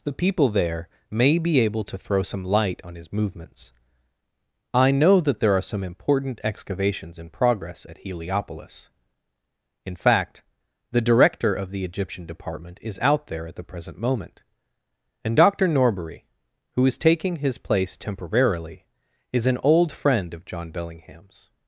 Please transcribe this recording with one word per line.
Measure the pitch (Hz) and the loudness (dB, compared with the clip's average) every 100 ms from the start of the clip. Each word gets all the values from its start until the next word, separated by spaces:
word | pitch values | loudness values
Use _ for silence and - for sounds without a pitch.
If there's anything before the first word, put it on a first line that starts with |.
The | - | -6
people | - 185 185 131 | -2 -2 2 2
there | 104 87 82 82 _ _ | 2 0 -2 -8 _ _
may | 110 131 170 | 2 4 4
be | 165 147 | 2 2
able | 110 110 | 2 0
to | 104 - | -6 -10
throw | - 98 | -2 0
some | 95 98 | 0 -6
light | 92 104 104 - | 0 0 0 -4
on | 87 | -12
his | 85 82 | -14 -6
movements. | 104 104 87 80 - - _ _ _ _ _ _ _ _ _ _ | -2 -2 -4 -16 -16 -18 _ _ _ _ _ _ _ _ _ _
I | 123 131 | 2 4
know | 139 160 196 | 4 4 4
that | 143 123 | 2 2
there | 107 95 | 2 2
are | |
some | - 101 | 0 -4
important | 92 87 - 139 135 123 | -6 -6 0 0 0 -4
excavations | 113 - - 92 98 101 85 82 | -6 -6 -8 -2 0 -2 -10 -14
in | 85 | -16
progress | - 123 110 90 - - | 0 2 2 -4 -12 -16
at | - | -12
Heliopolis | 98 87 82 98 - 80 - - - _ _ _ _ _ _ _ _ _ | -8 -8 -4 -4 -4 -12 -12 -16 -18 _ _ _ _ _ _ _ _ _
in | - 87 | -12 -2
fact, | 127 107 90 - _ _ _ _ _ | 2 2 0 -12 _ _ _ _ _
the | 120 | -2
Director | 117 117 160 - 110 | 4 6 4 4 -2
of | 98 95 | -2 -4
the | 98 | -6
Egyptian | 90 90 95 - 82 | -6 -4 -6 -6 -12
Department | 85 - 80 87 90 | -10 -10 -10 -12 -12
is | 113 95 | -10 -2
out | 127 151 - | 0 0 -2
there | 82 82 | -8 -8
at | |
the | - | -12
present | 85 87 82 82 | -10 -10 -10 -4
moment; | 117 127 85 _ _ _ _ _ _ _ _ _ | -2 -2 -6 _ _ _ _ _ _ _ _ _
and | 117 | 0
Doctor | 117 185 - 185 | 6 6 6 2
Norbury, | 143 127 95 82 85 _ _ _ _ _ | 4 4 2 -8 -10 _ _ _ _ _
who | - | 0
is | 131 - | 0 4
taking | 160 165 185 165 | 2 2 -2 -2
his | 139 - | -4 -4
place | - 104 95 - | -2 0 0 -6
temporarily, | - 98 87 110 127 87 82 82 _ _ _ _ _ | -8 -8 -2 2 2 0 -6 -14 _ _ _ _ _
is | 127 117 | 0 0
an | 123 | 2
old | 139 165 170 | 4 4 2
friend | - 147 117 90 | 0 2 2 -2
of | 85 | -10
John | - 87 82 | -10 -8 -6
Bellingham's. | 85 85 82 - 78 95 - - _ | -6 -6 -10 -18 -20 -20 -20 -20 _